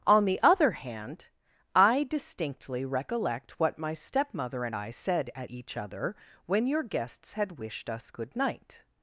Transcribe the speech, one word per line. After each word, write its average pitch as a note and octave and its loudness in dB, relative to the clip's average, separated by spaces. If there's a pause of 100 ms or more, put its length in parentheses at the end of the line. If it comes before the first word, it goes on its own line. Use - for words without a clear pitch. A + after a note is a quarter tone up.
On G#3 6
the F#3+ 0
other D4+ 6
hand, A#2 -10 (460)
I A3+ 8
distinctly C#3+ -4
recollect C3+ -2
what D#3+ 2
my D#3 -4
stepmother C#3 -2
and A2+ -4
I G#2 -4
said D#3 -2
at C3 -8
each B2 -10
other G#2+ -4 (300)
when G#3+ 0
your D4 0
guests C3+ -6
had F#3+ -4
wished A2 -8
us A2+ -6
good - -8
night. - -4 (180)